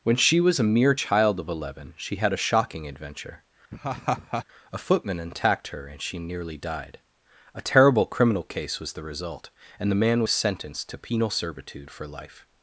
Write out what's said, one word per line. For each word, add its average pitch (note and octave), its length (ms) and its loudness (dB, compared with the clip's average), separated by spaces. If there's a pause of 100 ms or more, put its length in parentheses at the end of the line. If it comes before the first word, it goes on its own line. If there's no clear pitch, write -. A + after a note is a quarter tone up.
When A#2 120 4
she E3 240 4
was F3 200 4
a A#2+ 40 4
mere A#2+ 320 6
child G#2+ 480 4
of D#2+ 80 -8
eleven, D2 480 -8
she - 200 -6
had G2+ 140 2
a - 120 -2
shocking A2 440 0
adventure; - 560 -12 (1300)
a - 60 -8
footman G2+ 420 0
attacked F2+ 480 0
her C#2+ 180 -10
and D2 160 -14
she - 160 -8
nearly E2+ 400 -6
died. D#2 400 -8 (560)
A A2 80 -10
terrible C3+ 420 6
criminal A2+ 380 2
case - 380 -8
was E2 140 -10
the D#2+ 100 -10
result, D#2 460 -8 (280)
and G2+ 140 0
the G2 100 4
man A#2 220 4
was A2 100 0
sentenced - 580 -4
to - 100 -12
penal A2+ 320 -2
servitude - 600 -8
for - 160 -12
life. D2 400 -14 (160)